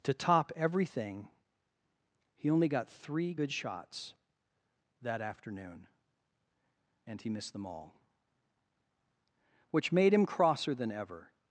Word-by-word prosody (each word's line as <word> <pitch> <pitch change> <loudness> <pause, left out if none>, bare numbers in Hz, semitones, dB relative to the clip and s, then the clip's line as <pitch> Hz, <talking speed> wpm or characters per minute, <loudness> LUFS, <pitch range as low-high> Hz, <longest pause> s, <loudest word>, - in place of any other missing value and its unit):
To 140 - +1
top 165 +2 +4
everything, 160 - -2 1.1
he 150 - -2
only 165 +2 +5
got 145 -1 -2
three 170 +4 -5
good 150 -4 -3
shots 140 - -7 0.9
that 115 -2 -4
afternoon, 100 -4 -11 1.2
and 110 -3 -12
he 115 - -7
missed 105 -1 -6
them 100 -1 -10
all, 80 -4 -13 1.8
which 155 -1 +1
made 190 +3 +7
him 205 -2 +7
crosser 155 -5 +2
than 120 -3 -4
ever. 95 -5 -11
140 Hz, 115 wpm, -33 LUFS, 105-165 Hz, 1.8 s, made